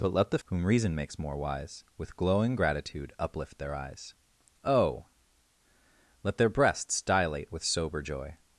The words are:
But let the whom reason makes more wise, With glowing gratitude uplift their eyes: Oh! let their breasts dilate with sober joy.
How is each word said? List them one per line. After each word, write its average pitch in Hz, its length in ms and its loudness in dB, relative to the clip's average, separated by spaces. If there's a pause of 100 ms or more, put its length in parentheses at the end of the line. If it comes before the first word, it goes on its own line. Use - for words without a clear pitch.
But 92 120 0
let 95 180 2
the - 140 0
whom 90 220 0
reason 110 280 4
makes 73 240 -6
more 73 160 -6
wise, 71 480 -6 (140)
With - 180 -10
glowing 101 400 2
gratitude 76 640 -2
uplift 80 380 -6
their 71 180 -6
eyes: 67 380 -10 (500)
Oh! 95 440 2 (1160)
let 98 140 -2
their 113 140 6
breasts - 500 2
dilate 85 500 0
with 82 140 -8
sober 78 380 -2
joy. 71 340 -8 (220)